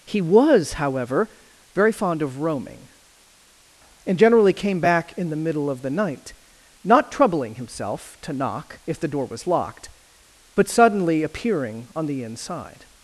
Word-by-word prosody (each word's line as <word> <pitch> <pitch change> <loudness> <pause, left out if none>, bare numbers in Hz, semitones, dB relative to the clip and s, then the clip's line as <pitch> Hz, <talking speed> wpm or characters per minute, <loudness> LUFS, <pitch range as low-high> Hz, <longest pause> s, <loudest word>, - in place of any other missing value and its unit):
He 210 - -2
was, 210 - +5
however, 135 - -2 0.4
very 210 +4 +4
fond 185 -8 -3
of 140 -3 -5
roaming, 150 - -6 1.2
and 190 -2 -1
generally 220 -3 +7
came 190 -1 -3
back 170 -1 +2
in 180 -4 -4
the 155 - -5
middle 155 -2 -3
of 135 -2 -6
the 135 -1 -6
night, 215 +9 -4 0.5
not - - +5
troubling 160 - +1
himself 120 -2 -10
to - - -9
knock - - -6
if 160 - -6
the 165 - -3
door 140 -3 -4
was 115 0 -12
locked 175 -2 -3 0.7
but 200 -1 +4
suddenly 195 -10 +4
appearing 130 - -4
on 160 -1 -4
the 140 -3 -5
inside. 115 0 -11
165 Hz, 150 wpm, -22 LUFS, 140-200 Hz, 1.2 s, generally